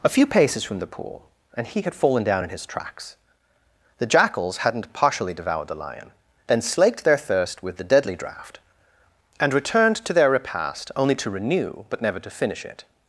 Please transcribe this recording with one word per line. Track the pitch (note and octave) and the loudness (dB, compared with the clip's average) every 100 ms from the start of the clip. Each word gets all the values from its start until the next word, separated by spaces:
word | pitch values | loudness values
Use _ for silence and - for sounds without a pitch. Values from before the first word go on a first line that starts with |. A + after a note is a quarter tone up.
A | - | 2
few | - | 4
paces | C#4 G#3+ C#3 A2 | 4 6 4 2
from | - G2 | -6 -6
the | E2 | -8
pool, | - - - _ _ _ | -10 -12 -14 _ _ _
and | - A#2 | -10 -6
he | G#3+ | -4
had | F#3 | -6
fallen | - D3 B2+ | 2 2 4
down | G#2 F#2+ | 2 0
in | F2+ | -2
his | F2 - | -8 -10
tracks. | - - - - - _ _ _ _ _ _ _ _ | -10 -10 -14 -18 -18 _ _ _ _ _ _ _ _
The | A#2 | 2
jackals | D#3+ G#3 - F2+ - | 4 4 0 -6 0
hadn't | A#2+ A#2 - | -2 -2 -8
partially | - C#3+ - F#2+ | 0 2 2 -6
devoured | E2+ F2 D#2+ D2+ | -4 -4 -4 -4
the | |
lion, | D2+ D2 A1+ - _ _ _ - | -8 -10 -12 -18 _ _ _ 0
then | A2+ | 0
slaked | - - G3 E3 | 0 4 4 4
their | - C#3+ | 2 2
thirst | - F#2+ F2+ - | 2 0 0 -6
with | F#2 F2 | -10 -10
the | |
deadly | F2+ C3+ G2+ F2 | 4 4 4 -8
draught, | - - - - _ _ _ _ _ _ _ _ | -10 -12 -18 -20 _ _ _ _ _ _ _ _
and | D3 | 0
returned | C3+ - A3+ A3+ A3 | 0 0 2 2 2
to | - | 0
their | E3+ C#3 | 4 4
repast | C3 - F2 D2+ - - - | 4 -2 -6 -6 -8 -10 -2
only | C3+ C3 | 0 0
to | A2+ | -4
renew, | G2 A2 F#3 F#2+ - G2+ | -4 -2 -2 -4 -8 -10
but | B2+ | -4
never | A2 F2+ | -4 -4
to | G2+ | -12
finish | - A#2+ E2+ | -4 -4 -4
it. | - - - _ | -12 -16 -20 _